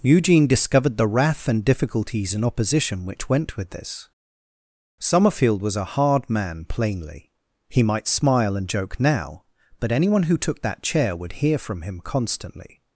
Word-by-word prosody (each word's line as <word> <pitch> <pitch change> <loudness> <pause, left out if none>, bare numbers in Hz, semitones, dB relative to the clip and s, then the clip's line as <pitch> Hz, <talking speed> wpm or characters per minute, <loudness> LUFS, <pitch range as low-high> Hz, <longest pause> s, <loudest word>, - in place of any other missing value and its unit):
Eugene 160 +2 +6
discovered 130 +1 +3
the 110 - +3
wrath 130 +8 +1
and 110 -4 +1
difficulties 110 -6 -1
and 105 +2 -3
opposition 120 -4 0
which 95 - -9
went 140 +5 0
with 100 -6 -8
this. - - -11 0.9
Summerfield 145 - +3
was 105 -1 -2
a 100 -3 -5
hard 140 -2 +2
man, 90 -8 -4
plainly. 95 -8 -6 0.4
He 125 - +3
might 110 -1 -1
smile 125 -9 +2
and 95 -1 -5
joke 95 +4 -5
now, 150 +3 0 0.4
but 115 - -3
anyone 185 - +3
who 165 -1 +1
took - - -4
that - - -4
chair - - 0
would 85 0 -11
hear 150 +6 0
from 100 -9 -9
him 90 -1 -10
constantly. 120 +1 -6
115 Hz, 160 wpm, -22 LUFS, 100-140 Hz, 0.9 s, Eugene